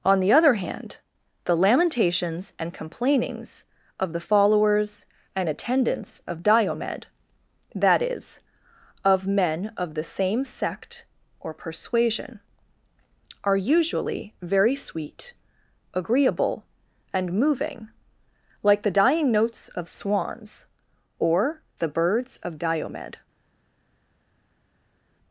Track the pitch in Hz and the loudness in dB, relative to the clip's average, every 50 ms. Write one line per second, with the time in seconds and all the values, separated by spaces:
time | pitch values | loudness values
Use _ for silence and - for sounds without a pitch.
0 | _ 196 196 190 185 190 233 311 339 294 240 196 185 - - - - - - - | _ 4 2 4 4 4 4 6 6 4 2 2 -4 -6 -8 -8 -10 -14 -14 -16
1 | _ _ _ _ _ _ _ _ _ - 175 165 180 196 233 294 359 339 - 247 | _ _ _ _ _ _ _ _ _ 0 2 4 4 4 4 4 2 0 2 0
2 | 202 170 175 - 180 170 160 170 190 - _ - 170 170 - - 160 160 - - | 0 2 0 0 -2 -2 -4 -6 -8 -10 _ -8 -8 -8 -8 -10 -12 -12 -8 -2
3 | 240 262 294 254 - - 76 - - - - - - _ _ _ _ _ _ - | 0 2 2 2 0 -2 -6 -10 -10 -10 -12 -12 -14 _ _ _ _ _ _ -6
4 | - 170 156 170 - - 208 202 202 208 214 208 214 208 208 214 214 214 - - | -4 -4 -4 -6 0 2 4 4 6 4 4 4 4 4 2 2 0 -2 -6 -8
5 | - _ _ _ _ _ _ 190 185 165 147 - - - 247 269 247 156 117 - | -10 _ _ _ _ _ _ -4 -2 -2 -4 -4 -4 -2 0 2 2 0 0 -2
6 | - - - - _ - 160 165 175 208 214 233 214 175 151 156 - - - - | -4 -8 -8 -8 _ -8 -10 -2 2 4 4 4 4 0 -2 -4 -6 -6 -8 -8
7 | - _ _ _ _ _ _ _ _ _ _ _ _ _ - 190 196 190 180 151 | -10 _ _ _ _ _ _ _ _ _ _ _ _ _ -4 2 4 4 4 4
8 | 120 - - - - - - - _ _ _ _ _ _ _ _ - _ _ _ | 2 -2 -2 -6 -6 -10 -10 -12 _ _ _ _ _ _ _ _ -20 _ _ _
9 | _ 196 190 185 190 196 196 202 185 160 156 170 190 220 - - 180 160 151 156 | _ 2 2 4 2 0 2 2 2 0 0 -4 -6 -8 -6 -6 -6 -4 -4 -6
10 | 160 - - - 190 185 208 247 269 - - - 214 170 185 - - _ - - | -6 -4 -2 -2 0 0 0 -2 -2 -4 -4 -4 -4 -4 -4 -8 -12 _ -14 -14
11 | - _ _ _ _ _ _ _ - 160 156 _ - 160 160 - - - - 233 | -14 _ _ _ _ _ _ _ -12 -12 -12 _ -10 -8 -8 -8 -6 -2 2 2
12 | 240 233 220 - - - - 202 _ _ _ _ _ _ _ _ _ _ _ _ | 2 2 0 -2 -6 -10 -14 -18 _ _ _ _ _ _ _ _ _ _ _ _
13 | _ _ _ _ _ _ - _ - 202 196 196 185 220 302 349 320 - - 160 | _ _ _ _ _ _ -20 _ 0 0 0 2 2 2 2 2 2 0 -2 -2
14 | 156 151 - - - 208 _ _ 180 170 190 196 196 240 277 277 - - - 165 | -2 -4 -4 -6 -8 -12 _ _ -4 0 2 4 4 4 2 0 -4 -6 -6 -8
15 | 156 147 _ - - - - _ _ _ _ _ _ _ _ _ _ _ - 185 | -8 -8 _ -10 -12 -12 -12 _ _ _ _ _ _ _ _ _ _ _ -4 -4
16 | 170 - 233 277 285 240 170 - 135 101 107 - _ _ _ _ _ _ _ _ | 0 2 2 4 4 4 2 2 0 0 0 -4 _ _ _ _ _ _ _ _
17 | _ _ - 185 185 175 175 202 262 311 285 247 - - - - 214 220 _ _ | _ _ -4 -2 -2 0 0 2 2 2 2 0 -2 -6 -6 -12 -16 -18 _ _
18 | _ _ _ _ _ _ _ _ _ _ _ _ - 208 202 208 - 202 170 196 | _ _ _ _ _ _ _ _ _ _ _ _ 4 4 4 4 2 0 2 4
19 | 196 240 302 339 311 262 220 214 220 233 - - - - - - 170 - - - | 4 4 2 2 2 2 2 2 2 0 -2 -6 -8 -6 -6 -8 -6 -6 -8 -6
20 | - 196 208 196 165 - - - - 214 - - - _ _ _ _ _ _ _ | -2 -2 -2 -2 -2 -4 -8 -8 -8 -6 -6 -6 -8 _ _ _ _ _ _ _
21 | _ _ _ _ 170 165 165 180 220 285 330 - _ _ _ _ 170 156 - 165 | _ _ _ _ 2 2 2 2 2 0 -2 -6 _ _ _ _ -6 -4 0 0
22 | 165 175 202 233 247 - - - - 175 160 147 175 165 165 160 139 - - 78 | 0 2 0 0 -2 -4 -10 -8 -8 -10 -8 -4 -2 -2 -2 -2 -4 -6 -8 -10
23 | 69 - - - _ _ _ _ _ _ _ _ _ _ _ _ _ _ _ _ | -10 -12 -14 -18 _ _ _ _ _ _ _ _ _ _ _ _ _ _ _ _
24 | _ _ _ _ _ _ _ _ _ _ _ _ _ _ _ _ _ _ _ _ | _ _ _ _ _ _ _ _ _ _ _ _ _ _ _ _ _ _ _ _
25 | _ _ _ _ _ _ | _ _ _ _ _ _